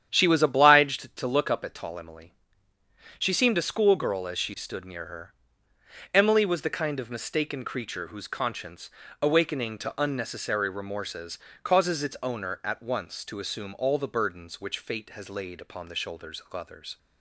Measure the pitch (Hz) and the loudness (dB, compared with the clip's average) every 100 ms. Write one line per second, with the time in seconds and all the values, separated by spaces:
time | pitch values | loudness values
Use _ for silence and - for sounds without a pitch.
0 | _ - 180 160 147 135 147 147 143 135 | _ 2 4 6 4 8 10 10 8 -2
1 | 127 - 127 135 143 120 90 - 85 87 | -10 -6 0 2 2 -2 -2 -8 -8 -8
2 | 82 80 85 _ _ _ _ _ _ _ | -12 -16 -20 _ _ _ _ _ _ _
3 | - - - 185 247 190 - - 208 180 | -20 -6 -2 2 4 2 0 4 6 6
4 | 120 95 90 90 - 101 - 101 92 87 | 2 -2 -2 -4 -6 -6 -8 -8 -8 -10
5 | 82 85 87 _ _ _ _ _ _ - | -10 -12 -14 _ _ _ _ _ _ -20
6 | - 190 214 214 202 175 156 - 156 139 | 2 4 6 4 4 0 -2 -2 -2 -2
7 | 113 120 - 156 151 139 117 131 113 92 | -6 -8 -4 -2 -2 -6 -6 -6 -6 -8
8 | 82 104 - - 123 107 82 87 - - | -8 -10 -10 -4 -4 -4 -12 -14 -18 -18
9 | - - 147 165 160 139 113 110 - - | -20 0 4 4 4 -2 -4 -4 -6 -2
10 | 147 135 113 113 - 104 98 95 98 101 | -2 -2 -6 -8 -2 0 0 -4 -6 -6
11 | 98 87 85 - - - - 185 175 160 | -6 -10 -12 -14 -18 -14 4 4 4 -2
12 | 143 - 127 117 95 95 104 110 113 120 | -4 -4 -4 -4 -6 -6 -6 -6 -4 -4
13 | 85 - - 104 95 - 101 - 131 143 | -4 -12 -10 -8 -6 -8 -8 -2 0 0
14 | 131 117 104 87 85 - 98 - - 113 | -2 0 -2 -4 -16 -10 -8 -8 -6 -8
15 | 107 107 98 101 92 87 - 92 85 85 | -8 -14 -8 -8 -8 -12 -14 -14 -8 -8
16 | - 82 82 78 - 92 82 82 - - | -8 -10 -12 -14 -10 -10 -10 -16 -16 -16
17 | _ _ | _ _